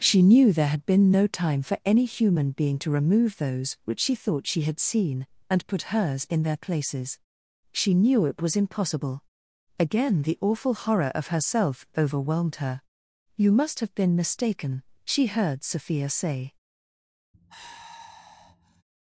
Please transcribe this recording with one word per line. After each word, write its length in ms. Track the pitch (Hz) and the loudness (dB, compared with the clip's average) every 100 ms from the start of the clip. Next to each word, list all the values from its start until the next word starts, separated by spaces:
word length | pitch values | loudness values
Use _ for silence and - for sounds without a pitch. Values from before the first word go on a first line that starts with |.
She 200 | - 190 | 4 6
knew 280 | 180 254 254 | 8 8 8
there 220 | 160 147 | 4 2
had 140 | 151 | 0
been 260 | - 190 196 | 2 4 6
no 160 | 190 208 | 4 2
time 340 | - 170 139 | 0 -2 -2
for 160 | 139 196 | -2 -4
any 200 | 196 220 | 2 2
human 460 | 247 - 220 165 139 | 2 0 2 2 0
being 280 | 139 147 139 | 0 -2 0
to 120 | 160 | -2
remove 460 | 147 147 214 233 - | 0 2 2 2 -2
those 380 | 139 127 135 - | -4 -4 -6 -8
which 160 | - - | -8 -4
she 160 | - | -2
thought 320 | 254 - 147 - | -2 -2 -4 -2
she 140 | 165 | -2
had 180 | 151 160 | -2 -4
seen 480 | - 226 180 131 135 - _ | -2 -2 -2 -4 -8 -16 _
and 180 | 185 - | -2 -2
put 240 | 190 - | -6 -2
hers 340 | 220 170 135 - | -2 -2 -4 -2
in 140 | 160 | -2
their 120 | 156 | -2
places. 640 | 156 - 165 143 135 131 - _ _ _ _ _ | -4 -4 -4 -4 -6 -8 -12 _ _ _ _ _
She 200 | - 202 | -4 2
knew 320 | 180 226 262 | 4 4 4
it 160 | 151 - | 2 -2
was 140 | 165 | -2
impossible. 680 | 208 202 - 185 147 139 135 _ _ _ _ _ - | -2 -2 -2 -4 -2 -4 -6 _ _ _ _ _ -2
Again 440 | 165 214 277 170 | 0 0 0 0
the 160 | 151 160 | 0 -2
awful 340 | 202 220 262 | -2 -2 -2
horror 380 | 233 220 214 135 | -4 -2 0 0
of 120 | - - | -4 -4
herself 580 | 165 - 233 170 131 - - | -4 -2 0 -2 -4 -8 -2
overwhelmed 580 | 147 143 139 160 170 | 0 0 -2 -2 -2
her. 260 | - 139 127 _ _ _ _ _ | -4 -6 -6 _ _ _ _ _
"You 160 | - 202 | 0 4
must 300 | 208 311 - | 4 2 -4
have 120 | 220 | -6
been 220 | - 185 | -2 0
mistaken," 680 | 175 175 - 233 202 139 131 - - | 0 -2 -2 -4 -2 -6 -6 -10 -18
she 220 | - - | -6 -2
heard 400 | 247 214 180 135 | 0 0 -2 -2
Sophia 440 | - 151 - 151 139 | -6 -8 -4 -4 -2
say. 440 | - 170 135 131 _ _ _ _ _ _ _ _ _ _ - - - - - - - - - - _ _ _ _ _ | -4 -4 -4 -8 _ _ _ _ _ _ _ _ _ _ -20 -20 -20 -20 -20 -20 -20 -20 -20 -20 _ _ _ _ _